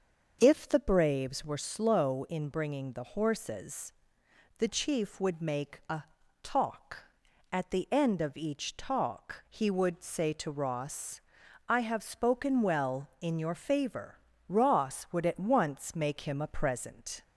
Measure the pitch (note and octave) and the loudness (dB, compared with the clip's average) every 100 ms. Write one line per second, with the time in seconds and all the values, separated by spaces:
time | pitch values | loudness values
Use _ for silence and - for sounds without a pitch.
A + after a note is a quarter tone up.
0 | _ _ _ _ B3 D4+ - C#4+ - F#3+ | _ _ _ _ 8 8 2 0 4 4
1 | D3+ C#3 C3 C3+ D3+ D3 - - A3 G#3 | 4 2 -4 -6 -6 -6 -6 -2 2 4
2 | C#3 C3 - E3 D3 D#3+ D3+ C#3 C3+ A#2+ | 2 0 -4 -6 -4 -4 -4 -4 -8 -10
3 | B2 - A3 A3 - G#2+ C#3+ - - _ | -10 -2 0 0 -6 -10 -10 -12 -14 _
4 | _ _ _ _ _ _ A3+ - - C4+ | _ _ _ _ _ _ -2 -2 -2 -2
5 | G3+ - F#3+ E3 D#3+ D3 C#3+ - - D#3+ | -2 -2 -2 -2 -2 -2 -4 -12 -8 -8
6 | - _ _ _ - C#4 D#3+ - _ - | -8 _ _ _ -2 0 0 -4 _ -18
7 | - _ _ _ _ F#3 F3+ F#3 - C4 | -18 _ _ _ _ -4 -2 -2 2 2
8 | C#4 F3+ D#3 C#3 D#3 C#3+ - - - C4 | 2 2 -2 -2 -6 -6 -8 -10 -4 0
9 | B2+ - - - _ - G#3 F#3 F#3 E3+ | 0 -4 -14 -18 _ -2 0 2 0 0
10 | - - D#3 D3+ E3 C#3+ C#3 B2 C#3 - | -10 -2 -2 -2 -6 -2 -2 -2 -6 -10
11 | - - _ _ - - - A#3+ A3+ A3+ | -12 -14 _ _ -20 -20 0 0 2 -4
12 | - - A#3+ B3+ C#4 C4 G#3 D#3 C3+ C3 | -6 0 2 2 2 2 4 2 0 -2
13 | C#3+ _ E3+ E3 D#3+ E3+ - C#4+ C4 - | -8 _ -4 -2 -2 -4 0 0 0 -6
14 | A#2+ - _ _ - G3 C4+ G3+ C3+ - | -12 -18 _ _ -2 2 4 4 2 -6
15 | - F3 E3+ E3 G3 C4 D#3 C#3 - E3 | -4 0 0 0 2 4 2 -2 -8 -2
16 | D3 - - C#3 D3+ - C#3+ B2 A#2+ A#2+ | -2 -2 -6 -4 -4 0 0 0 -8 -14
17 | - - _ | -14 -14 _